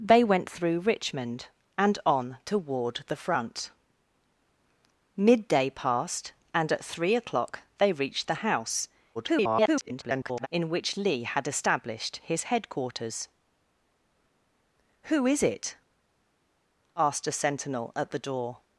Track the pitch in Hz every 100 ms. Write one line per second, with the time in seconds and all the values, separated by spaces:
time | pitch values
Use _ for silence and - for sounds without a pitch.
0 | 202 233 233 185 - - 175 170 196 202
1 | - 139 120 120 - _ _ - 202 196
2 | - 139 123 127 - 208 151 131 120 -
3 | - 151 - 151 113 - - _ _ _
4 | _ _ _ _ _ _ _ _ _ _
5 | _ - 208 240 202 147 135 - 139 120
6 | 165 - - _ _ 170 156 156 - -
7 | 170 233 - 131 117 - _ - 202 151
8 | 139 - - 165 220 139 113 - - _
9 | _ 117 - 320 113 110 220 302 - 131
10 | 120 131 - 123 123 170 165 170 - -
11 | 202 131 117 147 139 - 190 151 120 110
12 | - - - 165 - 240 - - 127 -
13 | 113 - - _ _ _ _ _ _ _
14 | _ _ _ _ _ _ _ _ _ _
15 | - 302 247 285 156 104 - - _ _
16 | _ _ _ _ _ _ _ _ _ 175
17 | 151 - - - 147 143 143 127 113 -
18 | 143 147 139 131 120 120 _